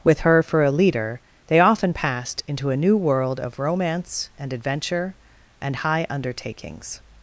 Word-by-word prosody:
With 160 Hz, -3 st, +4 dB
her 165 Hz, 0 st, +6 dB
for 160 Hz, -1 st, +1 dB
a 140 Hz, -, +4 dB
leader 125 Hz, -, +1 dB, 0.3 s
they 160 Hz, +1 st, +5 dB
often 195 Hz, -1 st, +5 dB
passed 130 Hz, -6 st, -3 dB
into 140 Hz, -1 st, -4 dB
a 130 Hz, -, 0 dB
new 190 Hz, +10 st, +4 dB
world 130 Hz, -8 st, 0 dB
of 125 Hz, 0 st, -8 dB
romance 170 Hz, +4 st, -3 dB
and 140 Hz, -2 st, -9 dB
adventure 150 Hz, +9 st, -4 dB, 0.4 s
and 140 Hz, -1 st, -5 dB
high 155 Hz, +5 st, -1 dB
undertakings. 130 Hz, -3 st, -8 dB
145 Hz, 160 wpm, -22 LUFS, 130-170 Hz, 0.4 s, her